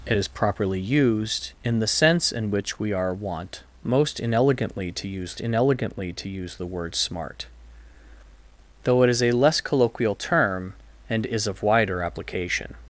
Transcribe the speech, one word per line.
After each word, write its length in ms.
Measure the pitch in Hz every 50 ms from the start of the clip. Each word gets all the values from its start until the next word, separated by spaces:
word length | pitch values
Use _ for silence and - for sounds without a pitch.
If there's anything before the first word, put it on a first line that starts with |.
| -
It 120 | - 113
is 140 | 101 98 -
properly 500 | - - 117 104 98 - 104 95 95 92
used 720 | 95 104 135 147 139 120 110 107 107 104 - - - - - -
in 180 | - 117 117 113
the 60 | 110
sense 440 | 107 - - 156 160 170 170 - -
in 200 | - 117 110 104
which 280 | 101 101 98 - - -
we 140 | 113 107
are 200 | 98 92 92 92
wont 480 | 92 98 104 95 85 78 87 - - - - - _ -
most 360 | - 117 123 135 151 - - -
inelegantly 720 | - 117 117 113 131 143 135 - 113 101 - 101 95 90
to 160 | - - - 98
use 260 | 95 95 90 87 - -
inelegantly 720 | - 117 113 113 123 139 135 120 120 104 - - 95 90 87
to 160 | - - 101
use 260 | 95 95 90 87 -
the 120 | - 90
word 280 | 87 92 87 85 85 80
smart, 500 | - - - 90 87 78 65 - - - - - - - - - - - - - - - - - - - - - - - - - - - - - - -
though 180 | 131 123 127 127
it 60 | 123
is 120 | 120 117
a 100 | 127 120
less 300 | 120 120 131 151 151 -
colloquial 540 | - - 151 135 120 113 - - 120 107 101
term, 580 | - - - 175 165 127 101 95 92 90 92 - - - - - - - -
and 160 | 117 110 110
is 220 | - 113 110 104
of 160 | 107 92 - -
wider 380 | 104 110 117 110 95 92 90
application. 800 | 87 85 - - - - - 92 90 87 - - - - - - - - _